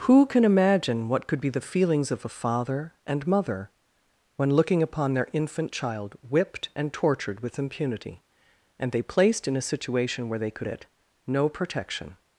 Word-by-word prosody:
Who 265 +2 +10
can 250 -3 +4
imagine 190 - +4
what 130 +1 0
could 155 - -1
be 140 - -1
the 130 - -3
feelings 160 -7 +1
of - - -4
a - - -5
father 125 +7 -3
and 145 +1 -3
mother, 180 - 0 0.7
when 140 0 +1
looking 160 +4 +4
upon 150 -4 0
their 125 -1 0
infant 155 +1 -2
child 110 -5 -5
whipped 160 +9 0
and 145 0 -4
tortured 130 - -1
with 120 +3 -7
impunity, 135 - -5 0.6
and 130 -1 -3
they 115 - +1
placed 205 - +3
in 135 -1 0
a - - -2
situation 125 -3 -2
where 115 0 -3
they 110 -1 -3
could - - -8
it - - -8 0.4
no 140 +3 +2
protection. 180 +3 -6
140 Hz, 175 wpm, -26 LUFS, 125-165 Hz, 0.7 s, Who